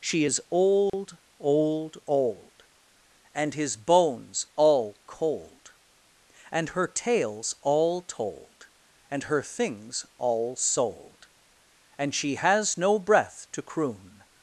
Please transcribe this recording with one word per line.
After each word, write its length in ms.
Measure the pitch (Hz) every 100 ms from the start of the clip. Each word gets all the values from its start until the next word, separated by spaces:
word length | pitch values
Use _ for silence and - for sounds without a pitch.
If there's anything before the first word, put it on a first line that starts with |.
She 220 | - 170
is 180 | 147 123 -
old, 680 | 175 190 196 202 196 196 170 _ _
old, 560 | 147 147 156 156 156 139 -
old; 560 | 143 123 92 - _ _ _ _ _ _ _ _
And 180 | 147 151
his 220 | 135 147
bones 720 | 110 107 175 165 113 104 95 -
all 400 | - 151 139 107 -
cold, 680 | - - 160 113 80 - - _ _ _ _ _ _ - -
And 200 | 160 160
her 180 | 180 175
tales 680 | - 240 233 117 107 - -
all 400 | 143 147 165 180
told, 640 | 175 - 107 76 - _ - _ _ _ _
And 120 | 143
her 200 | 135 147
things 640 | - - 233 104 110 - - -
all 380 | 123 113 117
sold, 720 | 127 - - 117 - - - - _ _ _ _ _ _ -
And 180 | 143
she 200 | - 147
has 420 | 127 170 208 208 -
no 200 | 185 214
breath 500 | 180 208 104 - -
to 100 | -
croon. 640 | - - 143 101 92 104 - _